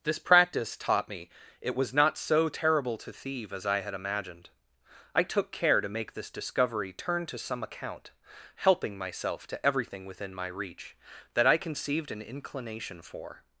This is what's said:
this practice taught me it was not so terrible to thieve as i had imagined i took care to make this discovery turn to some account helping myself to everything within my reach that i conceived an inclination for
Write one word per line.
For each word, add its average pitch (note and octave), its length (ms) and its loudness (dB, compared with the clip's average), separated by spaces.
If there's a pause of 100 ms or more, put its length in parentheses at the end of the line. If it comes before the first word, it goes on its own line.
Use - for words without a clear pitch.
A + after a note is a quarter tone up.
this D#3 140 -2
practice F3 580 6
taught G#2 320 2
me F2+ 220 -8 (320)
it - 140 -2
was A#2+ 180 0
not D3 240 4
so D#3+ 320 2
terrible D3 480 0
to - 160 -12
thieve B2+ 400 -8
as F#2+ 120 -8
i G2+ 160 2
had G2 120 -6
imagined F#2+ 560 -6 (640)
i F3+ 100 4
took - 280 0
care C#3 280 4
to G2+ 100 -2
make A2 240 -6
this - 180 -8
discovery A2 600 0
turn E3+ 360 -4
to B2 100 -8
some B2 240 -4
account - 500 -8 (440)
helping A2+ 420 2
myself F#2 500 -4
to - 180 -8
everything B2+ 400 0
within F#2+ 280 -8
my F#2 140 -6
reach F#2 500 -8 (380)
that A#2+ 100 6
i C#3 120 6
conceived D3+ 540 -4
an G#2+ 100 -6
inclination A2+ 800 -10
for E2 420 -12 (160)